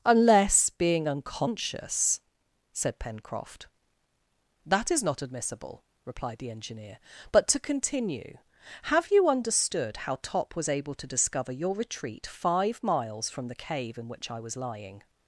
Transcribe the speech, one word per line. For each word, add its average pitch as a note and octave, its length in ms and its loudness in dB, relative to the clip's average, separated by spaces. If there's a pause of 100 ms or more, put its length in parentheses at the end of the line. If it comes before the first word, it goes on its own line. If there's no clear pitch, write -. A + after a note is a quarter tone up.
"Unless, A3+ 680 8
being E3+ 360 2
unconscious" - 1120 -2 (520)
said - 240 -2
Pencroft. - 680 -10 (1000)
"That F#3+ 240 0
is D#4+ 140 0
not D3+ 180 -2
admissible," B2 640 -10 (220)
replied A#2+ 340 -8
the B2+ 120 -10
engineer. A2 500 -12 (340)
"But - 160 8
to C#4+ 100 2
continue. A#3+ 760 -2 (460)
Have E4 280 2
you G4+ 160 8
understood A3 720 0
how C3+ 240 -4
Top - 340 -4
was D#3 140 -2
able C#3+ 260 -2
to - 100 -14
discover C3 460 -2
your E3+ 240 -2
retreat F3 500 -8
five F#3+ 560 0
miles A#2 480 -2
from B2 200 -8
the B2 60 -10
cave B2+ 420 -6
in A#2 100 -10
which - 240 -12
I A#2 80 -8
was A2+ 160 -10
lying?" G#2 480 -8 (240)